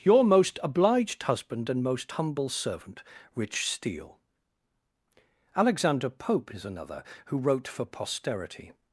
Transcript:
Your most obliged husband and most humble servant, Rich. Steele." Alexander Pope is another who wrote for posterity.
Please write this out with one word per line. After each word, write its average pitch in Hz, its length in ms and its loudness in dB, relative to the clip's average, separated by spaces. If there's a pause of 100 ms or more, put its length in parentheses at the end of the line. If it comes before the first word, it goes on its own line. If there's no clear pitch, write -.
Your 233 200 8
most 190 400 6
obliged 202 600 2
husband 117 460 -4
and 127 140 0
most 127 280 -4
humble 143 380 -4
servant, - 540 -8 (320)
Rich. - 340 -6
Steele." 76 500 -8 (1400)
Alexander 165 520 2
Pope 131 460 -2
is 92 100 -12
another 78 380 -10 (240)
who 143 100 -4
wrote 131 300 0
for - 180 -8
posterity. 95 880 -8 (200)